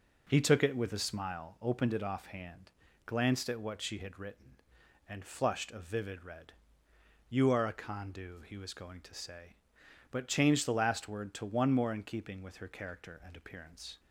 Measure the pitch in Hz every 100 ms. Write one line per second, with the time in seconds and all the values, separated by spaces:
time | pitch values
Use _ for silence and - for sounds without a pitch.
0 | _ _ - 143 147 147 139 127 113 104
1 | - 104 95 87 82 - 117 123 120 110
2 | 101 95 - 95 87 85 92 _ _ _
3 | - 117 123 127 - 120 107 104 - 101
4 | 95 90 98 - - - _ - - _
5 | - 101 92 - 131 95 - 107 85 113
6 | 98 90 87 80 - - _ _ _ _
7 | _ _ _ 123 131 123 110 - - 104
8 | 98 95 92 87 78 101 95 - 90 90
9 | - - - 87 87 - _ _ - -
10 | _ 127 127 - 143 143 - 113 113 117
11 | - 104 101 - 107 113 135 127 117 107
12 | 101 113 104 95 95 - 92 - 92 87
13 | - 82 87 85 - 95 80 87 - -
14 | _